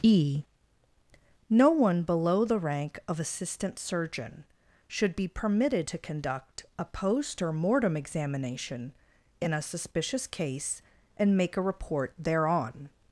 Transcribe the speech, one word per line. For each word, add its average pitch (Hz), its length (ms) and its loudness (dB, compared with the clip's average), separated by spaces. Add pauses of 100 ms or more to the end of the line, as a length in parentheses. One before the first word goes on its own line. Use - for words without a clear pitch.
e., 147 400 6 (1040)
no 247 220 8
one 220 320 4
below 170 420 2
the 226 140 0
rank 147 400 -4 (100)
of 160 120 -4
Assistant - 580 -6
Surgeon, 160 680 -8 (420)
should 196 280 -2
be 190 140 -4
permitted 214 640 0
to 165 100 -8
conduct 143 680 -8 (120)
a 170 80 -4
post 240 560 -2
or 160 100 0
mortem 175 460 2
examination 135 960 -6 (480)
in 165 120 0
a 151 80 -4
suspicious - 680 -4
case 147 540 -6 (360)
and 202 180 4
make 180 220 2
a 185 40 0
report 160 580 -4
thereon. 156 680 0 (220)